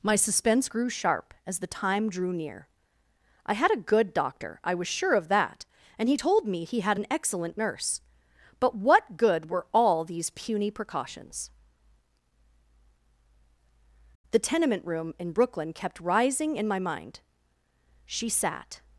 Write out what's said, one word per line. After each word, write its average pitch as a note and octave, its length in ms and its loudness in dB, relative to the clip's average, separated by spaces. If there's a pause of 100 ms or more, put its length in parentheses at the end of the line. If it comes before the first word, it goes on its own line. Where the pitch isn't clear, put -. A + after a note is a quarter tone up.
My G#3+ 120 2
suspense A3 520 2
grew A#3+ 240 -2
sharp - 460 -2 (100)
as F#3 140 -6
the F3+ 80 -6
time G#3 420 0
drew F3+ 240 -2
near. D3+ 360 -8 (760)
I G#3 100 -2
had E4 180 2
a A#3 100 -2
good G#3+ 300 2
doctor, C3 500 -4
I F3+ 100 -2
was F3 140 -2
sure F#4 280 0
of E3 140 2
that, F#3+ 360 0 (320)
and A#3 120 0
he C#4+ 80 4
told F4+ 320 2
me F3 180 -2
he A#3 160 -2
had G3+ 180 0
an G3+ 120 -4
excellent F3 480 -4
nurse. - 440 -4 (580)
But - 160 2
what A#3 420 4
good E3 340 2
were F3+ 220 -4
all G3+ 300 4
these E3 280 -6
puny G#3 400 -2
precautions? - 800 -8 (2750)
The - 80 6
tenement C#4 440 0
room E3 320 -4
in F3 140 -6
Brooklyn E3 420 0
kept - 280 -8
rising B3+ 560 0
in G#3+ 100 -2
my F#3+ 140 0
mind. C#3 400 -8 (840)
She - 240 -6
sat - 520 -4 (180)